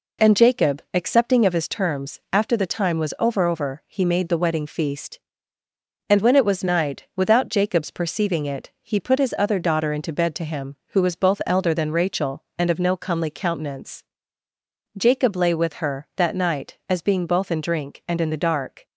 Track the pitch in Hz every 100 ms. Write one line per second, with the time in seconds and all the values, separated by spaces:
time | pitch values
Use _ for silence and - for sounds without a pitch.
0 | _ _ 220 202 233 247 151 139 _ 180
1 | - 233 233 247 202 170 - - 180 143
2 | 139 - _ 190 220 220 190 - 190 165
3 | 156 - 226 208 175 170 143 135 _ -
4 | 180 175 175 165 170 160 147 - 151 143
5 | - - _ _ _ _ _ _ _ _
6 | _ 202 220 277 226 190 180 175 147 139
7 | _ - 185 226 - 202 208 165 151 -
8 | 170 - 208 165 147 139 - _ _ 208
9 | - 262 269 - 202 196 170 156 156 151
10 | 165 147 170 - 156 151 135 143 _ 196
11 | 180 170 185 196 - 185 175 160 151 160
12 | 185 - 139 143 _ - 175 165 180 185
13 | - 165 160 - 180 165 147 135 - -
14 | _ _ _ _ _ _ _ _ _ 196
15 | 226 262 220 180 175 165 165 - 151 139
16 | - - 175 180 180 147 - - - 180
17 | - 185 170 180 196 160 160 165 143 -
18 | - 165 165 156 165 156 131 - _